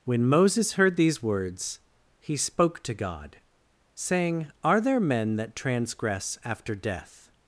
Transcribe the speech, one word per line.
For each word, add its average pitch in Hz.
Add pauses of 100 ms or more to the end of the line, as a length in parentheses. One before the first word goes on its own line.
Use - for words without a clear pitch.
When 120
Moses 190
heard 190
these 160
words, 95 (420)
he 151
spoke -
to 123
God, 85 (560)
saying, 170 (140)
"Are 180
there 254
men 113
that 107
transgress 117
after 113
death?" - (160)